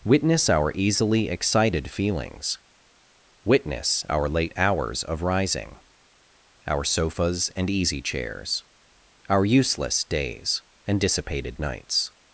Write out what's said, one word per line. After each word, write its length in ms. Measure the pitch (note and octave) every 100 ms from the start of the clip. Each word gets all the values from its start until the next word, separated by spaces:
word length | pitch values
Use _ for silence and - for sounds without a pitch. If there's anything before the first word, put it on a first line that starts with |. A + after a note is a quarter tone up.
Witness 460 | G2+ C#3+ D#3 D#3+ -
our 220 | D#2+ D2+
easily 560 | - G2+ G2+ G#2+ A2+ G#2+
excited 580 | F2+ - A2 A2+ D#2+ -
feelings; 680 | - G2+ E2+ G1+ - - - _ _ _ _ _ _ _ _
witness 600 | G2 C3+ - A#1+ - - -
our 220 | D2 D2
late 240 | D#2+ E2 -
hours 480 | F#2+ F2+ A#1 -
of 180 | - D#2
rising, 540 | F2 F#2 F#2+ C2+ G#1+ - _ _ _ _ _ _ _ _ -
our 200 | D2 C#2+
sofas 680 | - D#2+ - F2 F2 -
and 160 | - F2+
easy 320 | G2 E2+ C#2+
chairs, 640 | - C2+ A#1 G1+ - - _ _ _ _ _ _ -
our 160 | G2
useless 640 | G2+ B2+ B2+ - C2 - -
days 580 | D#2+ C2 G#1+ - - _ _ -
and 140 | G2+
dissipated 580 | F#2+ - - D2 B1 B1
nights! 540 | D2 G#1+ - - - _ _